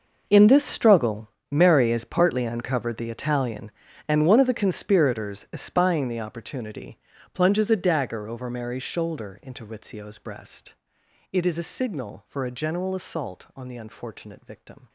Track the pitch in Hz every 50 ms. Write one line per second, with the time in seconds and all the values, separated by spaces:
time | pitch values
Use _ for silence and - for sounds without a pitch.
0 | _ _ _ _ _ _ 208 202 208 208 262 294 - - - - - 226 202 160
1 | 123 113 104 107 113 _ _ _ _ _ 147 147 175 180 165 143 123 113 117 113
2 | - _ - 170 175 175 - 127 123 113 120 120 113 - 135 120 113 117 113 -
3 | 120 113 113 - - 156 151 139 131 120 113 117 110 107 _ _ _ _ - -
4 | _ - 151 151 151 165 202 262 269 247 240 - 208 190 170 - - - 202 180
5 | 151 135 117 110 107 101 101 - - _ - - - - _ 175 180 185 175 156
6 | 135 123 117 117 110 107 - 123 - - - 131 113 107 104 107 110 117 113 _
7 | _ _ _ - - _ _ - 180 - 208 208 214 196 226 185 175 180 165 151
8 | 131 117 117 107 104 107 117 113 127 123 120 123 120 120 123 131 - - - 170
9 | 165 165 165 127 110 98 92 - - 131 127 - 117 101 110 104 - - - 104
10 | 104 107 101 - _ 117 104 107 101 - - - _ - _ _ _ _ _ _
11 | _ _ _ _ _ _ - 185 165 180 156 160 202 - - - 254 240 190 143
12 | 120 101 - 110 _ _ _ 139 131 123 123 - 156 156 165 175 185 190 190 185
13 | - - - 165 131 98 92 _ - _ _ 135 127 127 123 120 110 107 - -
14 | - 117 104 - - 107 98 - _ - 110 _ _ - - - 120 _